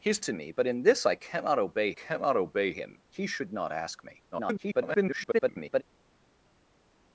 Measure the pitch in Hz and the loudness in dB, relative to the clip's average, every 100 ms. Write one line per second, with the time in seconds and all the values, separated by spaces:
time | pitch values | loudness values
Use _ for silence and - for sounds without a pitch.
0 | 208 208 - 95 76 104 127 123 156 269 | 0 0 -2 -4 -4 0 2 6 6 6
1 | - 90 - 170 - 135 95 107 104 87 | 2 0 -4 -4 2 2 2 0 -2 -2
2 | - 156 143 120 87 104 98 85 53 50 | -6 -2 2 2 2 0 0 -2 -12 -14
3 | _ - 196 - 98 110 82 80 82 - | _ -8 -6 -4 -6 -4 -4 -4 -6 -10
4 | - - _ - - 208 202 247 247 202 | -18 -20 _ -6 -4 -4 -2 -2 0 0
5 | 196 - - - - - 151 262 - _ | 0 -2 0 2 2 -2 -4 -4 -4 _
6 | _ _ _ _ _ _ _ _ _ _ | _ _ _ _ _ _ _ _ _ _
7 | _ | _